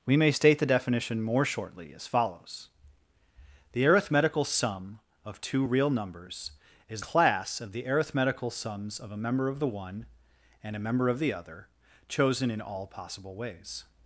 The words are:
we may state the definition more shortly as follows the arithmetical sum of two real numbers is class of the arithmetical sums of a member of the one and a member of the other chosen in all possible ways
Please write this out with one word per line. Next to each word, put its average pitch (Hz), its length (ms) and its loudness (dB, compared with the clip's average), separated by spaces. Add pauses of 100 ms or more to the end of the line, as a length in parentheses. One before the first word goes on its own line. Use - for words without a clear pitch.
we 135 120 4
may 156 140 6
state 147 260 6
the - 80 2
definition 123 560 0
more 117 240 2
shortly 87 480 -8
as - 140 -14
follows 107 640 -2 (1040)
the 123 120 2
arithmetical 156 600 4
sum 101 540 -2 (240)
of 104 160 -12
two - 240 0
real 131 280 2
numbers 92 640 -4 (360)
is 110 160 -10
class 117 580 2
of 107 100 -12
the 120 160 -6
arithmetical 131 640 0
sums 104 480 -8
of 104 140 -12
a 104 100 -6
member 131 240 0
of 139 140 -4
the 143 80 0
one 101 360 -8 (560)
and 107 140 -8
a 107 60 -6
member 123 260 2
of 123 120 2
the 147 140 0
other 87 360 -12 (400)
chosen 131 420 2
in 110 100 -6
all 98 240 -8
possible 95 520 -12
ways 90 480 -10 (200)